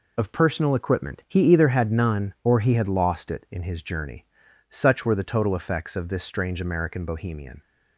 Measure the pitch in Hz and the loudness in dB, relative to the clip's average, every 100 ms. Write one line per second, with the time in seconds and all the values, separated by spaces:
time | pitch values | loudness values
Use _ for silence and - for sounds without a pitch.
0 | _ - 110 - 160 - 151 131 - 131 | _ -6 -4 2 2 4 0 0 0 0
1 | 71 - _ 196 160 170 151 131 110 113 | 0 -12 _ 4 6 6 6 4 2 2
2 | 117 104 98 - 120 120 117 117 101 95 | 2 0 -4 -2 2 2 4 0 0 0
3 | 90 87 - 82 _ 90 87 82 - 82 | 0 -2 -6 -10 _ -10 -8 -8 -6 -8
4 | 71 60 _ _ _ _ _ - 139 127 | -8 -12 _ _ _ _ _ 0 2 2
5 | 117 101 95 117 104 92 - 85 - 95 | 0 0 0 -2 0 -2 -4 -6 -4 -8
6 | 87 92 - - 90 90 87 85 82 92 | -6 -6 -4 -4 -4 -4 -4 -4 -4 -6
7 | 82 80 92 76 67 58 _ _ _ | -6 -6 -8 -10 -12 -18 _ _ _